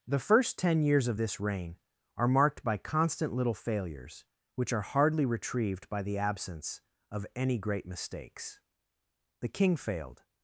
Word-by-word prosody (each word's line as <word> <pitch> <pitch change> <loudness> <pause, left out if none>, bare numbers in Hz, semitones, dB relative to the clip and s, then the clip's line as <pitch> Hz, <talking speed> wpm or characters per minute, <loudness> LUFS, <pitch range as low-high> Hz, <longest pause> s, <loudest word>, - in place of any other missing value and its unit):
The 140 +2 +1
first 220 - +5
ten 165 -3 +3
years 145 -4 +4
of 115 -3 -1
this 110 -3 -2
reign 95 -5 -3 0.4
are 120 - +2
marked 140 +3 +4
by 110 -3 +1
constant 155 - 0
little 125 -2 +1
failures 90 - -6 0.3
which 125 0 -1
are 110 -3 +1
hardly 145 +5 +3
retrieved 115 -5 -2
by 105 -1 -2
the 100 +1 -3
absence 95 -6 -3 0.3
of 105 -1 -5
any 130 -1 +1
great 100 -2 -3
mistakes. 90 -1 -8 0.8
The 120 - -3
king 185 - +3
failed 75 - -6
115 Hz, 155 wpm, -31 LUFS, 100-140 Hz, 0.8 s, first